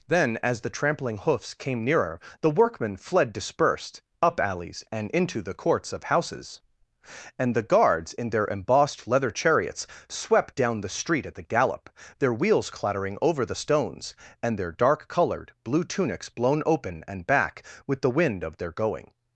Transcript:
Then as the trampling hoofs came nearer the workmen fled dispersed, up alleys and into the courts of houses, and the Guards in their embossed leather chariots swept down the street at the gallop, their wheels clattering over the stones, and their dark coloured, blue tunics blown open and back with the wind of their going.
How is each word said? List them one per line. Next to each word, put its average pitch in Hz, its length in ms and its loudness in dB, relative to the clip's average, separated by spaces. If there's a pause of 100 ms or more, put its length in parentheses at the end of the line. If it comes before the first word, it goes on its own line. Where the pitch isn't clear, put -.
Then 139 340 2
as 120 200 0
the 117 100 -4
trampling 139 480 -2
hoofs - 340 0
came 120 320 -4
nearer 107 340 0 (220)
the 156 80 4
workmen 151 480 2
fled 156 340 2
dispersed, - 680 -2 (180)
up 170 200 2
alleys 90 520 -4
and 107 200 -4
into 165 320 0
the 95 100 -8
courts - 400 0
of 95 120 -10
houses, - 560 -4 (760)
and 123 180 0
the 120 60 2
Guards 107 540 2
in 117 160 -4
their 107 160 0
embossed 123 600 2
leather 127 220 2
chariots 123 560 0 (240)
swept - 460 0
down 117 260 0
the 95 80 -6
street - 380 -4
at 82 80 -12
the 90 100 -14
gallop, - 460 0 (260)
their 127 160 2
wheels 143 380 2
clattering 98 500 -4
over 147 240 2
the - 80 -6
stones, - 640 -2 (260)
and 117 160 0
their 90 140 -4
dark 127 360 2
coloured, 98 440 0 (120)
blue 151 200 0
tunics 160 460 -4
blown 135 360 0
open 95 420 0
and 95 200 -8
back 127 340 0 (240)
with 139 160 -2
the 135 80 2
wind 120 340 0
of 80 140 -8
their 85 140 -6
going. 98 420 -4 (220)